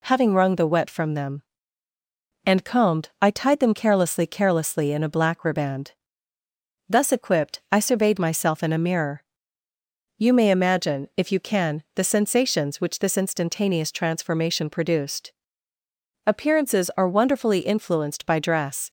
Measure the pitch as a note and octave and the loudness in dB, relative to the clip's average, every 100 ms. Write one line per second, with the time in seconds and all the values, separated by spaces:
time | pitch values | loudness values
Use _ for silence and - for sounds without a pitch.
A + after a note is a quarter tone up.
0 | - B3+ A#3+ F#3 F#3 F3+ D#3+ E3+ - - | 0 2 4 4 4 2 2 2 -2 -4
1 | D#3 D3+ C#3 C#3+ _ _ _ _ _ _ | -4 -4 -6 -8 _ _ _ _ _ _
2 | _ _ _ _ - F#3+ - B3 G#3 D#3+ | _ _ _ _ 0 0 2 2 2 2
3 | - _ G3+ - C4+ C#4+ A#3+ G#3 A3 G3 | -4 _ 0 2 0 2 2 2 2 2
4 | F3 - E3 - G3 E3+ D#3 - D3 D3 | 2 0 -4 0 2 2 -2 -2 -2 0
5 | D#3 D#3+ D#3+ E3 E3 C#3+ C#3+ C3+ C#3+ _ | -2 0 -2 0 -4 -2 -4 -6 -10 _
6 | _ _ _ _ _ _ _ _ - A3 | _ _ _ _ _ _ _ _ 0 0
7 | C#4+ B3+ - F3 D3 - _ G3+ - A#3+ | 2 -2 0 0 0 -8 _ 0 2 2
8 | G#3+ G3 E3 D#3+ E3 D#3 D#3+ D#3+ E3+ F3+ | 2 2 -2 0 -2 0 -2 0 0 0
9 | D3 C#3+ _ _ _ _ _ _ _ _ | -2 -6 _ _ _ _ _ _ _ _
10 | _ _ A3+ B3 G#3+ F#3 F3+ F#3 F3 C#3 | _ _ 4 4 4 4 2 0 -2 -6
11 | C#3+ - F3+ F#3+ - G#3 E3 D3+ _ - | -6 -4 -2 -2 -2 -2 -2 -4 _ -4
12 | F#3 G#3 G#3 A#3+ C4 - C#3+ - F3+ - | 0 0 2 0 0 -2 -2 -4 -6 -2
13 | G3 - F#3+ - G3+ - G3+ E3+ D#3 - | -2 -2 -4 -4 -4 -2 -2 0 -4 -4
14 | E3 D#3+ - D#3+ E3 - D#3 - E3 D#3+ | -4 -4 -4 -2 -2 -4 -6 -4 -2 -2
15 | C#3+ - - _ _ _ _ _ _ _ | -2 -10 -12 _ _ _ _ _ _ _
16 | _ _ - G#3 D4 D#4 C#4 G3 F3+ - | _ _ -4 0 0 0 2 0 -2 -2
17 | F#3 G3+ C4 C#4 A3+ F#3+ - G#3+ - E3 | 0 2 2 0 0 0 0 -4 -2 -2
18 | D3 - - D#3+ E3+ D#3+ C#3 - - | -2 -6 -2 -2 0 -2 -4 -8 -10